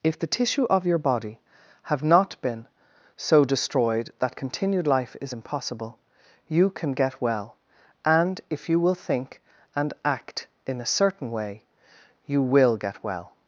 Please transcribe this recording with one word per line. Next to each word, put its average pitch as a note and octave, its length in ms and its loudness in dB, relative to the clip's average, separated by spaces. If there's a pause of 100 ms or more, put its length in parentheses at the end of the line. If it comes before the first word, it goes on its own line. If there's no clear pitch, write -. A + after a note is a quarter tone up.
If D#3+ 160 0
the D#3 100 -4
tissue - 420 0
of F3+ 160 2
your F3 120 2
body A2+ 440 -2 (420)
have C#3+ 200 -2
not F3 380 4
been A#2 260 -6 (500)
so D3+ 260 6
destroyed A#2+ 760 0
that - 180 -2
continued F3+ 500 -4
life C3 340 0
is B2+ 140 -8
impossible, A#2 680 -8 (500)
you F3 200 4
can D3+ 240 -4
get C3 280 0
well; A2+ 360 -4 (480)
and E3 460 2
if - 180 -6
you E3 120 2
will F3 160 2
think - 440 -4 (360)
and D3 180 -2 (100)
act - 440 -4 (180)
in B2+ 140 -6
a A#2 60 -10
Certain F#3+ 440 -2
Way, G#2+ 320 -8 (640)
you C#3 160 0
will B2+ 340 4
get G#2 280 -8
well. F2+ 320 -6 (120)